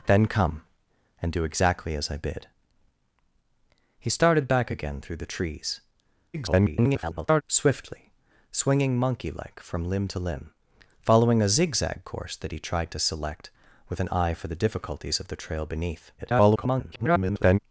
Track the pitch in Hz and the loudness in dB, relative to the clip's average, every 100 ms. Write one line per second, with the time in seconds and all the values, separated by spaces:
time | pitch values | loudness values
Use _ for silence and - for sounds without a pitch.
0 | - 101 110 113 82 78 _ _ _ _ | 6 4 6 2 0 -2 _ _ _ _
1 | _ _ 85 85 80 - 92 87 82 76 | _ _ -4 -2 -2 2 2 2 -4 -6
2 | - 73 76 - - _ _ _ _ _ | -6 -6 -6 -8 -14 _ _ _ _ _
3 | _ _ _ _ _ _ _ _ _ _ | _ _ _ _ _ _ _ _ _ _
4 | 117 - 170 156 131 131 120 - 73 69 | -6 2 4 4 2 0 0 -6 -6 -8
5 | - 82 - - 87 76 - - _ _ | -10 -10 -10 -6 -6 -4 -10 -10 _ _
6 | _ _ _ 160 127 92 101 76 123 139 | _ _ _ -8 0 4 4 4 2 2
7 | 82 - 80 156 - - 147 127 - - | -4 -6 0 0 0 2 2 0 -8 -18
8 | _ _ _ _ _ - - 139 135 123 | _ _ _ _ _ -4 0 2 2 0
9 | 127 120 80 - - - - 90 85 98 | 0 -2 -6 -8 -14 -16 -8 -4 -2 -2
10 | 98 92 90 69 80 _ _ _ - _ | -2 -4 -4 -6 -10 _ _ _ -20 _
11 | - 113 117 117 101 113 175 123 80 85 | 4 6 6 4 4 2 0 0 -4 -6
12 | - - 80 - 82 78 - 87 82 - | -10 -10 -10 -10 -8 -8 -4 -4 -4 -4
13 | - 82 76 78 - _ _ _ - 87 | -4 -4 -6 -8 -18 _ _ _ -10 -4
14 | 92 90 85 82 82 82 107 - - 73 | -2 0 0 -2 -6 -2 -2 -2 -8 -8
15 | 71 - - 80 - 78 78 78 85 78 | -6 -6 -6 -12 -6 -6 -4 -4 -4 -6
16 | - _ - 107 104 107 127 131 - - | -16 _ -2 4 6 4 0 -2 -4 -4
17 | 120 175 190 202 190 196 _ | 0 2 2 2 4 4 _